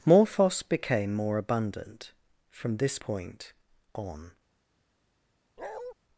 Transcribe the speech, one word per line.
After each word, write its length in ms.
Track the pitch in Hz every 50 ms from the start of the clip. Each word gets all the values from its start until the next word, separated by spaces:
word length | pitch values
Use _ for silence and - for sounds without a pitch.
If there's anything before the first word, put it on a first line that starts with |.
| _
Morphos 640 | 156 170 196 220 - - - 196 185 - - -
became 460 | _ 170 156 - - 131 107 101 101 104
more 240 | 104 107 107 104
abundant 760 | 107 101 - 117 117 110 104 95 90 - 92 113 - - - _ _ _ _ _ _ _ _
from 280 | _ - - 123 110
this 220 | 110 135 139 -
point 580 | - - - 107 95 87 90 104 - - - _ _ _ _ _ _ _ _ _
on. 400 | - 104 92 78 76 80 85 - _ _ _ _ _ _ _ _ _ _ _ _ _ _ _ _ _ _ _ _ _ _ _ _ - 494 392 440 453 494 494 466 _ _ _ _